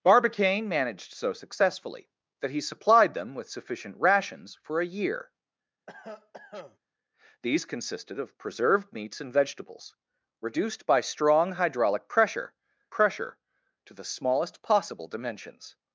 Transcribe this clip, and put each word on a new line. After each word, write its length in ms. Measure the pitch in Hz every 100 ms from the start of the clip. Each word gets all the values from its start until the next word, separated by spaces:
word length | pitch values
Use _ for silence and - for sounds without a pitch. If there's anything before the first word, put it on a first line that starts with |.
Barbicane 640 | 175 233 220 220 190 196 220
managed 460 | 156 127 95 -
so 180 | - 107
successfully, 760 | 92 - - 190 - - - _ _ _ _
that 120 | 135
he 100 | 147
supplied 520 | 143 - - 226 190
them 220 | 85 101
with 140 | 135 107
sufficient 460 | 127 - 120 104 98
rations 580 | 160 196 - - 95 -
for 180 | - 156
a 40 |
year. 460 | 175 190 175 90 - _ _ _ _ _ - - 220 214 _ - - 208 147 _ _ _ _ _ _ _
These 220 | 120 156
consisted 540 | - 123 - 90 - 95
of 180 | 127 _
preserved 560 | 107 92 123 196 196
meats 280 | 110 107 -
and 120 | 135
vegetables, 640 | 131 139 - - - - _ _ _ _ _
reduced 440 | 113 139 220 -
by 140 | - 135
strong 540 | - - 151 151 180
hydraulic 560 | 180 175 123 110 101 _
pressure 460 | - 214 - - _ _ _ _
pressure 480 | - 208 - 71 _ _ _ _ _
to 80 | -
the 120 | 98
smallest 580 | 92 - 131 131 170 -
possible 460 | - 202 - 92 80
dimensions. 680 | 110 123 107 - _ - _ _